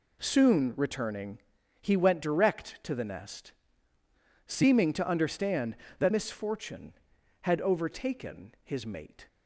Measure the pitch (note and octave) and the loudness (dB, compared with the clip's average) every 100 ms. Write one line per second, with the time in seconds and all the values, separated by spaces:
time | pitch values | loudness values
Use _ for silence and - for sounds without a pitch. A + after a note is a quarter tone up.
0 | _ _ - C#4 C4+ F3+ C3 A2+ C#3 - | _ _ 0 6 6 6 2 -2 -4 -2
1 | A2+ G#2 G2+ G2+ _ _ _ _ - G3 | -4 -4 -8 -12 _ _ _ _ 0 4
2 | F#3 E3+ D#3 D3+ G#3+ - - - - B2 | 4 2 -2 2 2 2 -14 -16 -6 -4
3 | G#2+ F#2 G2+ - - _ _ _ _ _ | -4 -8 -12 -18 -20 _ _ _ _ _
4 | _ _ _ _ _ - C4 B3 E3 D3 | _ _ _ _ _ 2 4 6 4 0
5 | F3+ E3+ D#3 - G3+ E3+ A#2 - - - | -2 0 -2 -2 -4 -2 -4 -8 -18 -2
6 | F3+ G#3+ - - G#3+ G#3+ - A#2+ - - | 0 0 -4 -8 -6 -6 -8 -14 -16 -20
7 | _ _ _ _ - E3+ G3 F3 E3 - | _ _ _ _ -2 0 2 0 -2 -4
8 | C4 C4 - - - _ _ C3+ A2+ F2 | -6 -6 -10 -14 -20 _ _ -8 -6 -10
9 | D2+ - - _ | -12 -20 -20 _